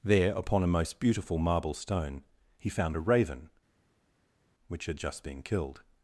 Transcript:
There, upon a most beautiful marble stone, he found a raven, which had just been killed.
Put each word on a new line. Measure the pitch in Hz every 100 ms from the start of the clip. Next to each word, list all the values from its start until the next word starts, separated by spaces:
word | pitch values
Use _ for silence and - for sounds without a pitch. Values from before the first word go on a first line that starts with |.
There, | 104 101 90
upon | 98 - 101
a | 90
most | 85 82 -
beautiful | 123 107 - 82
marble | 82 85 78
stone, | 73 - 95 73 69 _ _ _ _
he | 104
found | - 82
a | 80
raven, | 85 120 92 65 78 _ _ _ _ _ _ _ _ _ _ _ _
which | 85 -
had | 76
just | 73 -
been | - 67
killed. | - 104 71 67 _ _